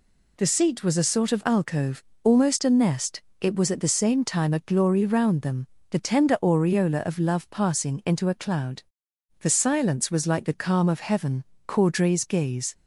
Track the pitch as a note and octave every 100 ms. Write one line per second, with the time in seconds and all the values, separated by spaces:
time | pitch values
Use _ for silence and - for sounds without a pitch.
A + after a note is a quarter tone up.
0 | _ _ _ - F#3 - E4+ A#3+ F#3 E3
1 | E3 A3+ A3+ A3 B3 A3+ - D#3 C#3 C3+
2 | - - A3+ A#3+ C#4 C#4 C4 B3 A3 C3
3 | - - _ _ F#3+ F#3 F#3 F3 D#3+ -
4 | G#3+ C4 B3 F3 D#3 D#3 - F#3 F#3+ F#3+
5 | G#3 A3+ A3+ D#3+ C3+ C3 C3 - - F3+
6 | - B3+ D4 B3 F#3+ E3 E3 G3+ F3+ D3+
7 | - E3+ E3+ F3 - - G3 D#3 C#3+ C#3
8 | - E3+ F#3 F3+ - E3 B2+ B2+ _ _
9 | _ _ _ _ E3 - B3 D4+ A#3 C3
10 | - D#3+ D#3+ D#3+ - D3+ F3+ F#3 F3 E3
11 | - G#3 D3 C3 - - - - F#3 E3
12 | F3 F3 - F3+ C#3 B2 B2+ -